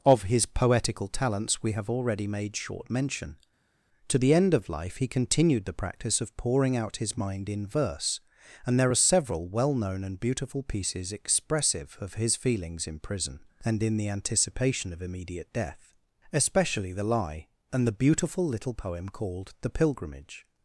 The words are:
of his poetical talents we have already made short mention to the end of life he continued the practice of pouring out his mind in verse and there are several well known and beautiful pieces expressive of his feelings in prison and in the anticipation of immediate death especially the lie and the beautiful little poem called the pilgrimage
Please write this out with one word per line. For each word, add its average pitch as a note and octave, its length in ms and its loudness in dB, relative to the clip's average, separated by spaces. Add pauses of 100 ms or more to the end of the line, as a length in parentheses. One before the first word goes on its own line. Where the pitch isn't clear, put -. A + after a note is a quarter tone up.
of B2+ 200 8
his G#2+ 240 4
poetical A#2 600 2
talents A2 540 -2
we A2 120 0
have G2+ 140 -4
already A#2+ 380 0
made G#2 300 -4
short - 340 -8
mention A#2+ 480 -4 (680)
to - 120 6
the C3 140 6
end F3+ 220 6
of A2+ 140 0
life E2 300 -6
he C3 100 0
continued C3 560 2
the - 80 -4
practice - 480 -4
of - 160 -8
pouring B2+ 400 2
out A2 220 -6
his G#2+ 180 -4
mind G2 320 -4
in G#2 180 -4
verse G#2 540 -2 (440)
and B2 140 2
there B2+ 140 4
are - 220 4
several G#2 360 2
well B2 260 0
known G2 300 -2
and F#2+ 160 -8
beautiful C3 420 -2
pieces F#2+ 520 -4
expressive - 880 -2
of G2+ 140 -10
his A2+ 200 0
feelings E2+ 500 -2
in D#2 140 -8
prison F2 460 -6 (180)
and A2 180 2
in A2 140 2
the G#2 140 0
anticipation G2+ 840 -2
of F2 100 -10
immediate F2+ 520 -8
death G2+ 400 -8 (400)
especially C3 580 2
the G2 120 -4
lie F#2 440 -2 (240)
and B2 160 2
the A#2 160 0
beautiful D#3+ 420 2
little B2 280 -4
poem F2 340 -6
called F#2 540 -8
the A#2+ 80 -2
pilgrimage E2+ 760 -2 (200)